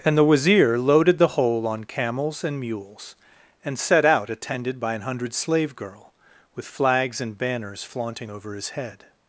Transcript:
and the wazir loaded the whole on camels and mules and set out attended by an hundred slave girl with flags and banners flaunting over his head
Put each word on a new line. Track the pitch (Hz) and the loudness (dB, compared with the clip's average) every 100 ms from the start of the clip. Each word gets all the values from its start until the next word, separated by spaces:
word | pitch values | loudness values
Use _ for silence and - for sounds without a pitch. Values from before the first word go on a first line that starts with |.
and | 160 151 | 2 4
the | |
wazir | 151 147 151 208 127 120 | 6 4 6 4 4 4
loaded | 131 151 165 165 | 4 4 4 4
the | 170 | 2
whole | - 123 117 113 | 4 0 0 -2
on | 110 | -6
camels | 107 - 120 123 147 147 | -8 -6 -4 -2 -6 -6
and | 165 143 | -6 -6
mules | 123 107 98 104 - - _ _ _ _ | -6 -8 -10 -18 -20 -20 _ _ _ _
and | - 135 | -8 -6
set | - 170 | 4 6
out | 151 143 104 | 6 4 0
attended | 110 - 131 123 127 | -8 -6 -6 -6 -4
by | 113 | -6
an | 113 | -4
hundred | 107 127 123 | -6 -6 -6
slave | - - 160 151 | -6 -2 0 -2
girl | - 98 101 - _ _ _ _ | -6 -14 -14 -20 _ _ _ _
with | - | -14
flags | - - 135 127 131 113 | -14 -2 2 2 0 -4
and | 117 101 | -8 -4
banners | 123 123 101 101 | -4 -4 -8 -12
flaunting | - 127 117 113 110 | -12 -8 -8 -8 -12
over | 104 104 | -12 -12
his | 101 - | -10 -10
head | - 120 98 - _ | -10 -10 -14 -20 _